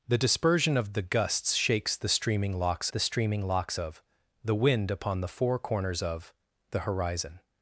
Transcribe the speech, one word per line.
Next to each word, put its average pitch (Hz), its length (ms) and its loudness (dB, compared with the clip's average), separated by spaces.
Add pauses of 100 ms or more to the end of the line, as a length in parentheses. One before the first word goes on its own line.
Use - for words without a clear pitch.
The 120 100 4
dispersion 156 600 4
of 104 160 -2
the 107 80 0
gusts - 520 0
shakes - 420 0
the - 140 -4
streaming 101 480 0
locks 87 340 0
the - 140 -4
streaming 107 460 0
locks 92 320 -2
of 80 240 -6 (420)
the 110 120 2
wind 110 340 2
upon 98 320 -2
the 90 60 -2
four 127 320 0
corners 95 420 -2
of 82 320 -6 (380)
the 98 80 -2
horizon. 87 600 -4 (220)